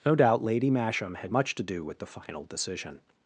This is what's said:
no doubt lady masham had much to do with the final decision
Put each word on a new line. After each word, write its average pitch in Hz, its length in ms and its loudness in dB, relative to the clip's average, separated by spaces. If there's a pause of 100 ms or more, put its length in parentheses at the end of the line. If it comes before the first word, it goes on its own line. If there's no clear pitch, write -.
no 151 100 6
doubt 120 280 6
lady 117 280 2
masham 110 440 0
had 95 200 -6
much 131 240 0
to - 80 -6
do 90 200 -4
with 76 160 -8
the - 80 -10
final 78 380 -14
decision 78 560 -8 (240)